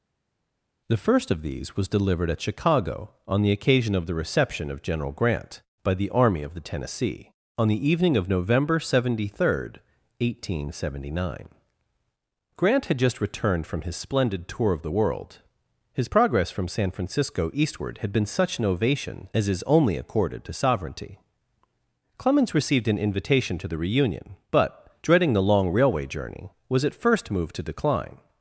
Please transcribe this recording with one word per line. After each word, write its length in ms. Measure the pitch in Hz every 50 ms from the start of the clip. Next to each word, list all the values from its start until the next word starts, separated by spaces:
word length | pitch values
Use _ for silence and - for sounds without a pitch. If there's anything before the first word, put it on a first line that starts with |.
| _ _ _ _ _ _ _ _ _ _ _ _ _ _ _ _ _ _
The 80 | 117 104
first 320 | - - 247 262 - -
of 120 | 92 78
these 340 | 78 76 65 64 - - -
was 120 | - 95 -
delivered 420 | - 101 101 95 90 80 87 82
at 120 | 78 -
Chicago, 680 | - - - - - 165 156 131 87 - - - 104 - _ _ _
on 160 | - 95 101
the 100 | 104 101
occasion 420 | 101 98 - 139 131 131 117 107 98
of 120 | 92 82
the 80 | 87 85
reception 560 | 80 78 - - 160 139 - - - 82 71
of 120 | 69 71
General 300 | - - 82 78 71 69
Grant 500 | 71 - 117 120 107 - - - - - _ _ _ _
by 120 | _ 98 95
the 160 | 92 101 95
Army 320 | - 123 127 113 95 78
of 100 | 73 73
the 80 | 85 85
Tennessee, 720 | 76 - - 76 62 - - - 131 95 62 - - _ _ _ _ _ _
on 120 | - 113 110
the 200 | 107 104 139 143
evening 300 | 170 165 180 175 143 107
of 100 | 87 95
November 500 | 98 90 90 98 117 135 147 147 165 160
seventy 540 | - - - 127 120 123 120 110 104 101 -
three, 480 | - 180 156 87 67 62 58 - - _ _ _ _ _ _ _ _
eighteen 520 | 120 120 - _ - - 92 76 73 71
seventy 440 | 69 - - 78 67 69 69 71 76
nine. 320 | 87 92 82 60 - - - _ _ _ _ _ _ _ _ _ _ _ _ _ _ _ _ _ _ _ _ _ -
Grant 280 | 175 196 254 277 -
had 120 | - 156 123
just 240 | 127 123 - -
returned 440 | 107 - - - - 107 92 82 76
from 160 | - - 82
his 140 | 78 85 80
splendid 500 | - - _ 139 135 131 117 95 90 90
tour 280 | - - - 120 104 90
of 80 | 76
the 100 | 80 80
world. 520 | 78 104 110 87 60 50 50 - - - _ _ _ _ _ _ _ _ _ _ _
His 140 | - 120
progress 440 | - - 208 240 220 135 101 85 -
from 200 | - - 92 87
San 220 | - - 101 92
Francisco 600 | - - 90 87 - 143 139 - _ - 82 82 -
eastward 440 | 139 156 147 - - 71 64 117
had 160 | - - 104 101
been 120 | 113 104
such 320 | - - - 185 - -
an 80 | - 117
ovation 640 | 98 92 87 110 123 143 135 - - - - - - -
as 160 | 113 104 101
is 140 | 95 87 -
only 340 | - 147 165 151 107 85
accorded 480 | 64 62 - - 113 95 73 60 57 -
to 80 | - 85
sovereignty. 640 | - - 131 123 98 90 69 - - - - 98 _ _ _ _ _ _ _ _ _ _ _ _ _ _ _ _ _ _ _ _
Clemens 380 | - - 254 285 294 254 - -
received 340 | 156 - - 147 127 107
an 100 | 113 104
invitation 600 | - 104 104 95 98 - - 143 131 - - 92
to 100 | 78 -
the 100 | 87 82
reunion, 600 | 78 82 92 110 135 143 110 76 - - - 98 _ _ _
but, 460 | - 147 92 - - - - - _ _
dreading 320 | - - 165 180 180 156 117
the 80 | 98
long 300 | 95 101 104 98 95 90
railway 340 | 82 110 135 135 92 76 69
journey, 440 | 69 - 78 65 55 50 - - 101 _ _ _ _
was 160 | 127 131 143
at 80 | 139 -
first 380 | - - 233 233 - - -
moved 240 | 104 90 82 78 -
to 80 | - 80
decline. 560 | 80 76 - - 151 131 82 - - - - _ _ _ _